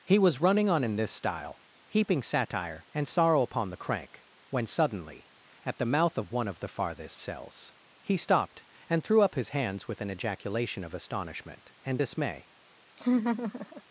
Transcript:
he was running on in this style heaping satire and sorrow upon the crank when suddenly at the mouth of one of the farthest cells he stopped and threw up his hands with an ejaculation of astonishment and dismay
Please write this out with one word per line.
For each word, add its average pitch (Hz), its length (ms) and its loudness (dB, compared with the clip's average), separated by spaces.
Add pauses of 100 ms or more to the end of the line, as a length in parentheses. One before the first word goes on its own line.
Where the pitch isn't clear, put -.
he 202 160 6
was 165 220 6
running 202 280 4
on 160 140 4
in 110 120 2
this 107 160 2
style 78 500 -4 (260)
heaping 190 360 2
satire 92 720 -2
and 147 140 -2
sorrow 165 340 4
upon 113 280 -2
the 87 80 -8
crank - 480 -6 (240)
when 120 160 0
suddenly 87 640 -2 (340)
at 127 140 -6
the 127 80 0
mouth 151 320 2
of 101 140 -4
one 117 160 -2
of 92 120 -8
the 101 80 -6
farthest 85 520 -6
cells - 540 -6 (280)
he 196 160 0
stopped - 480 0 (240)
and 165 140 2
threw 220 180 4
up 196 140 2
his 127 140 -2
hands 101 380 -2
with 110 140 -6
an 101 100 -4
ejaculation 104 720 -4
of 82 100 -8
astonishment 87 800 -8 (140)
and 131 140 -2
dismay 120 520 -4 (1400)